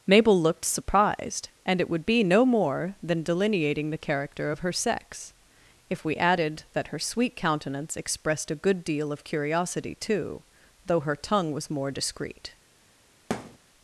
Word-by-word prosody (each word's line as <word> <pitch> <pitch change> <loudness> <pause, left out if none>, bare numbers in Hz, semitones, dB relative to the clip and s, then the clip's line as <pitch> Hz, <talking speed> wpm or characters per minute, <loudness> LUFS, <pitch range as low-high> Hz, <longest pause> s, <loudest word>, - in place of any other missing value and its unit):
Mabel 205 0 +9
looked 165 0 +1
surprised, 200 +1 +2 0.2
and 185 -1 +2
it - - +1
would 165 -2 -2
be 230 +1 +5
no 200 +6 +6
more 200 -6 +2
than 170 -1 -1
delineating 160 -4 +1
the 160 - -4
character 145 -1 -3
of 150 0 -4
her 180 +1 -2
sex, 230 +6 -3 0.6
if 185 - -5
we 155 -3 -1
added 165 -2 +2
that 155 - -2
her 150 - -8
sweet 240 +7 0
countenance 150 -2 -2
expressed 155 -1 -2
a 160 - -2
good 185 +2 +1
deal 150 -4 -2
of 145 0 -9
curiosity, 160 +1 -2
too, 215 -2 -3 0.4
though 170 -2 +2
her 145 0 -2
tongue 180 0 0
was 150 +2 -6
more 140 -2 -3
discreet. - - -5
165 Hz, 155 wpm, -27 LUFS, 150-185 Hz, 0.6 s, Mabel